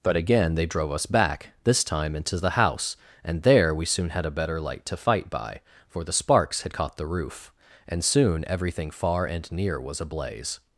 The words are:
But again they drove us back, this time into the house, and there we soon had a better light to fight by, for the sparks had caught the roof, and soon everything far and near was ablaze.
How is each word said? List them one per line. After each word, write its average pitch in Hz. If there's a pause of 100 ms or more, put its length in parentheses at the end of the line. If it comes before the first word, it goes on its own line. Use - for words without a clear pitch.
But 87
again 85
they 82
drove 78
us 73
back, 90 (140)
this 123
time 76
into 78
the 87
house, - (260)
and 85
there 101
we 80
soon 87
had 82
a 78
better 80
light 71
to 92
fight 110
by, 55 (260)
for 85
the 82
sparks -
had -
caught -
the 78
roof, 80 (340)
and 87
soon 90
everything 85
far 90
and 85
near 87
was 67
ablaze. 65 (160)